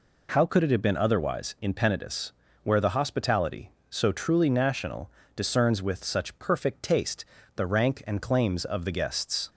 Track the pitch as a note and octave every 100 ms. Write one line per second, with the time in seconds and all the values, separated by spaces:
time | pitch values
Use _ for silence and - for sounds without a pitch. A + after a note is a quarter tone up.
0 | _ _ - C3+ E3+ F#3 D#3 A#2 A2 E2+
1 | A2 G#2+ D2 B1 - - G2+ F#2+ A2 F#2+
2 | - - - _ _ _ - G#2+ G2 A2+
3 | C#3+ - - G#2+ E2 - - _ _ -
4 | A2 - - E3+ D#3+ B2 C3+ B2+ D#2 A#1
5 | - _ _ - G2+ B2+ A#2+ G#2+ G2 F2+
6 | - G2 - - - F3 C#3 - - D#3
7 | - - - - _ - F2+ G#2+ B2 C3+
8 | - G2+ - B2+ A2+ F2+ - F#2+ F2 F2+
9 | D2 - - - -